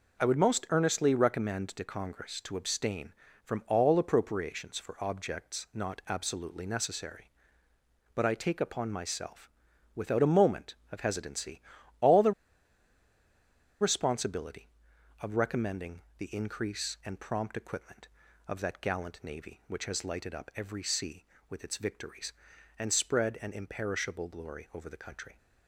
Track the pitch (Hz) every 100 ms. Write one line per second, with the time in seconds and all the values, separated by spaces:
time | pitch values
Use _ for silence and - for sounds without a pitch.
0 | _ _ 123 131 208 240 - 160 160 -
1 | 147 131 120 120 104 95 95 - 92 104
2 | 92 87 - - - 95 - - 117 95
3 | 69 _ - - - 107 - 110 131 165
4 | 170 131 - 101 78 - 82 - - -
5 | 98 95 92 82 _ - - 110 95 95
6 | - 92 - 92 85 85 92 113 - -
7 | 80 - - _ _ _ _ _ _ _
8 | _ - 113 113 - 165 127 127 113 98
9 | 87 - - - - _ _ _ _ -
10 | 107 110 143 175 185 85 - - _ -
11 | 110 90 73 71 - - - - - _
12 | 127 180 220 202 _ _ _ _ _ _
13 | _ _ _ _ _ _ _ _ 208 -
14 | 139 120 104 90 78 - - _ _ _
15 | _ - 107 107 113 123 107 95 85 85
16 | _ _ 98 104 107 - 107 101 - -
17 | 104 95 - 107 110 117 - 98 - -
18 | - _ - _ - 98 95 - 101 92
19 | 87 - 82 76 - - _ 92 - 92
20 | 92 87 92 80 - - 98 104 - -
21 | 90 90 _ _ _ 95 - - 101 -
22 | 78 - - _ - - - - 110 -
23 | - 127 113 113 104 104 98 - 107 98
24 | - 85 87 85 80 76 - 87 78 76
25 | - - - - _ _